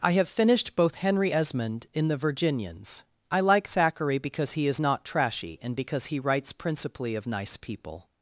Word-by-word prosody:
I 175 Hz, -, +5 dB
have 190 Hz, -1 st, +4 dB
finished 230 Hz, +1 st, +3 dB
both 170 Hz, -1 st, +3 dB
"Henry 195 Hz, 0 st, +2 dB
Esmond" 125 Hz, -8 st, -2 dB
in 155 Hz, +1 st, +1 dB
"The 155 Hz, -, +1 dB
Virginians." 135 Hz, -, -3 dB, 0.3 s
I 185 Hz, -, +2 dB
like 195 Hz, +1 st, +5 dB
Thackeray 160 Hz, -5 st, +2 dB
because 145 Hz, +1 st, -4 dB
he 155 Hz, -2 st, -1 dB
is 140 Hz, +1 st, 0 dB
not 140 Hz, -3 st, +1 dB
trashy, 80 Hz, -1 st, -2 dB
and 120 Hz, +1 st, -6 dB
because 135 Hz, 0 st, -4 dB
he 150 Hz, -3 st, -3 dB
writes 135 Hz, 0 st, 0 dB
principally 135 Hz, -8 st, -5 dB
of 105 Hz, -, -7 dB
nice 100 Hz, -4 st, -5 dB
people. -, -, -12 dB
150 Hz, 185 wpm, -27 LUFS, 130-170 Hz, 0.3 s, I